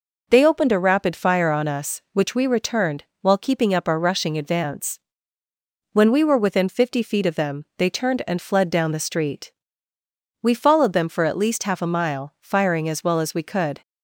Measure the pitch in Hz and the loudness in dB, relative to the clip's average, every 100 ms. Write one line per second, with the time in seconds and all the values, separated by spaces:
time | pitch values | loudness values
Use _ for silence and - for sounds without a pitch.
0 | _ _ _ 240 302 311 254 196 190 196 | _ _ _ 6 6 4 0 2 2 2
1 | 180 165 185 180 165 151 151 143 147 - | 0 -2 0 2 0 0 -2 -4 -8 -12
2 | _ 196 196 247 262 233 - 233 175 143 | _ -2 0 0 0 -2 -2 -2 -2 -4
3 | _ _ 190 196 - 262 214 180 175 160 | _ _ 2 2 0 0 2 0 0 0
4 | 175 190 160 156 147 170 151 139 - - | 0 -2 -4 -4 -2 -2 -2 -6 -10 -12
5 | _ _ _ _ _ _ _ _ _ 208 | _ _ _ _ _ _ _ _ _ 2
6 | 220 277 311 269 202 190 190 - 247 247 | 4 4 2 2 2 0 -2 0 0 0
7 | 220 208 185 160 147 143 - - 185 - | -2 -2 -2 -2 -6 -6 -14 -4 -4 -2
8 | 254 262 - 180 - 196 180 175 160 156 | -2 -2 -4 -6 -2 0 2 0 -2 -4
9 | - 170 151 - - _ _ _ _ _ | -4 -4 -4 -6 -14 _ _ _ _ _
10 | _ _ _ _ 226 240 285 311 240 175 | _ _ _ _ -2 2 4 4 2 0
11 | 165 - 160 165 220 226 208 185 170 170 | -2 -2 -2 0 -2 -2 -4 -4 -2 -2
12 | 165 139 143 _ _ 196 196 165 160 156 | -2 -4 -10 _ _ 0 2 0 -2 -2
13 | 175 165 160 170 156 202 156 139 _ _ | -2 -2 -2 -6 -6 -4 -4 -6 _ _